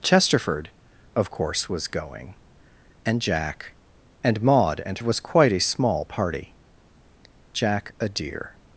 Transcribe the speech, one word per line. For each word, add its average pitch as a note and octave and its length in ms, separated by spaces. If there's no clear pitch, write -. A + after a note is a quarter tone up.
Chesterford, F#2+ 680
of G2+ 140
course, - 400
was E2+ 180
going, C#2 480
and A2+ 160
Jack, D#2 540
and A2 180
Maud A2+ 440
and F#2+ 160
was A#2 200
quite C#3+ 320
a F2+ 80
small G2 440
party; E2+ 520
Jack G#2 480
a A2 80
dear? - 500